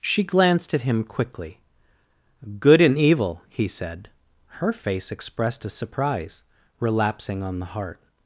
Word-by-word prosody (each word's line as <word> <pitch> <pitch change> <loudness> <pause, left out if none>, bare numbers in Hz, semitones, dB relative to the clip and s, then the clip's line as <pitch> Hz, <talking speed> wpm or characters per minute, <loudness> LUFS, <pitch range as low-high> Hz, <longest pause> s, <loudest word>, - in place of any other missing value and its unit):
She 210 - +1
glanced 180 -3 +3
at 150 - +1
him 120 -3 0
quickly. 110 -6 -7 1.0
"Good 150 +8 +8
and 150 -5 +6
evil!" 145 - +3
he - - -3
said. - - -7 0.4
Her - - -3
face 95 -2 -4
expressed 115 0 -4
a 105 - -7
surprise - - -4 0.4
relapsing 105 -3 -2
on 95 -1 -6
the 90 - -8
heart. 95 -3 -9
110 Hz, 140 wpm, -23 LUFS, 95-150 Hz, 1.0 s, Good